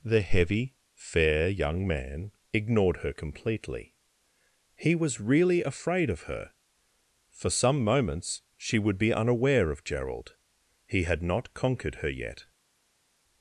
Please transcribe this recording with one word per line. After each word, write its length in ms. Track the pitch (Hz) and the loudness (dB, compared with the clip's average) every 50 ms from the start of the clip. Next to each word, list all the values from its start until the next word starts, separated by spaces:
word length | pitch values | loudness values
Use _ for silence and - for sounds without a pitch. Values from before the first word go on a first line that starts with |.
| - | 0
The 180 | 110 113 110 | 2 2 2
heavy, 540 | 98 - - 92 87 90 101 107 123 131 _ _ _ _ _ | 4 6 6 6 6 4 2 -2 -2 -4 _ _ _ _ _
fair 540 | _ - - - 85 80 78 76 76 80 | _ -20 -2 2 4 4 4 4 4 2
young 400 | 92 101 92 73 71 80 90 98 | 0 0 0 -2 -2 0 -2 0
man 440 | 95 82 69 65 65 69 78 90 104 _ _ _ _ - | 0 -2 -2 -4 -6 -8 -8 -10 -10 _ _ _ _ -4
ignored 440 | 110 104 110 117 107 98 90 82 | -4 0 2 2 4 4 4 2
her 160 | - - 73 69 | 0 -4 -8 -6
completely; 840 | - 80 76 73 - - 113 113 - - - 64 58 - - _ _ _ _ _ _ _ _ _ _ _ _ _ _ _ _ _ | -6 -8 -10 -10 -6 -6 -4 -4 -4 -6 -10 -10 -10 -12 -16 _ _ _ _ _ _ _ _ _ _ _ _ _ _ _ _ _
he 200 | - - 151 175 | -4 0 0 0
was 240 | 165 165 147 - - | 2 0 -2 -4 -4
really 420 | 101 110 135 156 180 180 180 175 - | 0 2 4 4 4 4 2 0 0
afraid 460 | 139 - - - 165 175 185 175 120 | -2 -6 -6 -6 -4 -2 0 0 0
of 140 | 87 - - | -2 -6 -6
her. 280 | - 67 53 - - _ _ _ _ _ _ _ _ _ _ _ _ _ _ _ _ | -8 -8 -8 -8 -12 _ _ _ _ _ _ _ _ _ _ _ _ _ _ _ _
For 200 | _ - - - | _ -6 -4 -2
some 340 | - - - 123 143 147 113 | 0 2 2 2 2 2 2
moments 580 | 104 120 143 123 82 71 85 - - - - _ _ _ | 2 2 2 2 0 -2 -6 -6 -8 -10 -10 _ _ _
she 220 | _ - - - 110 | _ -6 -2 0 2
would 180 | 101 107 95 | 2 2 2
be 160 | 95 110 110 - | 2 0 0 2
unaware 560 | - - 120 123 113 120 139 143 120 92 78 | 2 2 0 2 2 2 2 4 4 2 2
of 120 | 71 - _ | -2 -6 _
Gerald. 520 | - 76 69 65 65 60 58 - - - _ _ _ _ _ _ _ _ _ _ | -6 -6 -6 -4 -6 -8 -10 -12 -16 -20 _ _ _ _ _ _ _ _ _ _
He 160 | _ - 95 85 | _ -2 0 2
had 180 | 85 87 80 | 0 0 -2
not 320 | 85 85 87 117 - - _ | 0 0 0 -2 -2 -6 _
conquered 420 | - - 131 127 - - 78 71 | -2 -2 -2 -2 -2 -4 -8 -6
her 140 | - - 73 | -4 -6 -6
yet. 360 | 67 64 60 55 - - - _ _ _ _ _ _ _ _ _ _ _ _ _ _ _ _ _ _ _ | -4 -6 -8 -10 -10 -14 -20 _ _ _ _ _ _ _ _ _ _ _ _ _ _ _ _ _ _ _